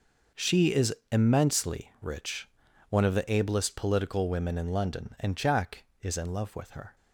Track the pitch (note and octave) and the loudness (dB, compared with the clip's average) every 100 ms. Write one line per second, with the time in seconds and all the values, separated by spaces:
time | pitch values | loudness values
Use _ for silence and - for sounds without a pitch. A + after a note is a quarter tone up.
0 | _ _ _ - - F3+ E3 C#3 A#2+ - | _ _ _ -8 0 4 4 4 0 -2
1 | _ A2+ A2+ C3 D3+ - F2 E2+ - _ | _ 2 4 6 4 0 -2 -8 -10 _
2 | F2 D2 - - - _ _ _ _ G#2 | -10 -8 -8 -10 -12 _ _ _ _ 2
3 | G2+ F#2+ - G#2+ G#2 G#2 - - G2+ G2+ | 4 2 2 0 2 0 -2 -4 0 0
4 | F#2+ G2+ F2+ F2+ F2 E2+ E2+ F#2 F#2+ E2+ | 0 -2 0 0 -2 -2 -2 -2 -2 -4
5 | - - G2+ F#2 C#3+ C#3 F2 - _ _ | -12 -6 -4 0 0 0 -2 -14 _ _
6 | F#2+ F2 E2+ F#2 G#2 - - - G#2 _ | -6 -4 -4 -6 -6 -10 -14 -16 -16 _
7 | _ | _